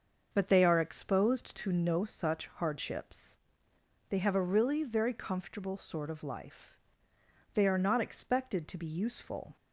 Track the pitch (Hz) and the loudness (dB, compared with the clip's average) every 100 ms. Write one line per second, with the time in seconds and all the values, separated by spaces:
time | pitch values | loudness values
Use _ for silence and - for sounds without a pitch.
0 | _ _ _ 202 190 185 180 170 160 - | _ _ _ -2 4 6 8 6 2 -6
1 | - 190 208 254 - - 196 180 170 165 | 0 4 4 2 -4 -6 -2 0 2 0
2 | 208 - 160 160 - - 165 147 - 95 | -2 -2 -2 -2 -8 -4 -4 -2 -4 -6
3 | - - - - _ _ _ _ _ _ | -8 -18 -18 -20 _ _ _ _ _ _
4 | _ 190 196 190 180 202 247 294 285 220 | _ 0 2 2 2 2 2 0 0 0
5 | 233 240 - 185 - - 190 196 - 156 | 0 -2 -4 -6 -6 -8 -6 -8 -6 -6
6 | 147 156 147 104 139 - - _ _ _ | -6 -6 -6 -8 -10 -18 -20 _ _ _
7 | _ _ _ _ _ - 196 185 190 240 | _ _ _ _ _ 2 4 4 4 2
8 | - - - 254 262 180 156 165 160 160 | 0 -8 -2 -2 0 -4 -4 -8 -6 -2
9 | 226 - - 101 - - _ | -4 -6 -8 -8 -8 -18 _